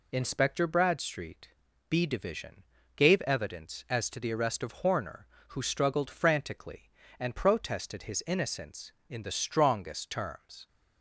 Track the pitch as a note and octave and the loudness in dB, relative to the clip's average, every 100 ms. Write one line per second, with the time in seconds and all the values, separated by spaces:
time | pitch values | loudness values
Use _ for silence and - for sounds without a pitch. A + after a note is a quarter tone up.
0 | _ B2+ B2 - C#3 - E3+ E3+ F#3 D#3+ | _ -4 -2 2 2 2 0 4 2 0
1 | - - E2 - - _ _ _ _ E3 | -4 -8 -10 -12 -20 _ _ _ _ 2
2 | E3+ A#2 F#2+ D#2 - G2 - _ _ - | 2 -2 -4 -8 -12 -18 -20 _ _ 4
3 | D3 F#3+ - C3 G#2 E2+ D#2+ - - B2 | 6 8 4 0 0 -6 -12 -14 -2 -2
4 | - B2 A2+ A2+ A2+ - A#2+ - F3+ F3 | -2 -4 -4 0 -2 -2 -6 0 2 2
5 | F2 - - - _ C3+ B2 - C#3 D3 | -2 -14 -20 -20 _ -6 -4 2 2 2
6 | C#3 - E3 D3+ - - - E2 _ _ | -4 2 2 2 -2 -10 -10 -14 _ _
7 | - - B2 - F#3+ A3+ - G#2 - G2+ | -20 -6 -6 2 4 4 0 -6 -6 -10
8 | - G#2 - F#3 D3 - E2 - - _ | -6 -6 -2 -2 -2 -6 -10 -14 -18 _
9 | _ A#2 G2+ - - D#3+ D3 A2 E2+ D2+ | _ -8 -6 -4 -2 4 4 4 -4 -10
10 | - - F#2 - _ - - _ _ _ | -6 -6 -6 -8 _ -20 -20 _ _ _